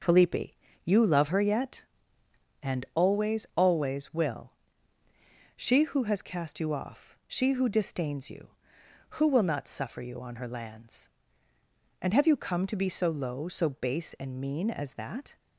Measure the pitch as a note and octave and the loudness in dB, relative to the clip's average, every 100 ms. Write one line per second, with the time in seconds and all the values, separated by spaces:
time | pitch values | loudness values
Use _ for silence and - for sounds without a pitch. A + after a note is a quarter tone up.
0 | - F3 F3 - - _ _ _ - G#3 | 6 6 6 2 -6 _ _ _ 2 4
1 | G#3+ D3 D3 F#3+ G#3 G#3+ C4+ - _ _ | 6 4 4 2 2 0 -2 -10 _ _
2 | _ _ _ _ _ _ C3+ B2+ - - | _ _ _ _ _ _ -4 -4 -2 2
3 | F#3 G3+ G#3+ A3 - - F#3 E3 C#3 C#3 | 2 2 0 -2 -4 2 4 4 0 -4
4 | - D#3+ D3+ A2+ A#2+ _ _ _ _ _ | -6 -2 -2 -2 -14 _ _ _ _ _
5 | _ _ _ _ _ - - C4 D#4 C#4+ | _ _ _ _ _ -10 2 2 4 0
6 | G#3+ G3+ - F3+ E3 - D#3 C#3+ - - | 0 -2 -4 -8 -8 -4 -4 -4 -6 -14
7 | - _ _ - C4 B3+ B3+ G#3+ G3+ - | -20 _ _ -2 0 2 2 2 0 -2
8 | D#3 C#3+ - - - _ _ _ - - | -4 -4 -8 -12 -16 _ _ _ -20 -20
9 | _ - D4+ C4 F#3 C#3+ - - C3 - | _ 0 4 4 2 -2 -4 -4 -4 -6
10 | B2 B2 B2+ A#2 A#2+ A#2+ A2+ A2 A#2 - | -8 -8 -10 -8 -8 -8 -10 -14 -12 -12
11 | - _ _ _ _ _ _ _ _ _ | -12 _ _ _ _ _ _ _ _ _
12 | F3+ G#3+ D#4 D4 - F3 F#3+ F#3+ F#3+ - | 2 4 4 2 0 -2 -2 0 0 0
13 | E3+ D#3 B2+ B2+ E3+ - D#3 C3+ B2 D3 | 0 0 -4 -4 -6 0 0 0 -2 -2
14 | - - C3+ B2+ C#3 C#3+ G#3 - C#3+ - | -4 -4 -8 -4 -4 -2 -2 -2 -6 -8
15 | A2 G#3 - - _ | -8 -8 -10 -16 _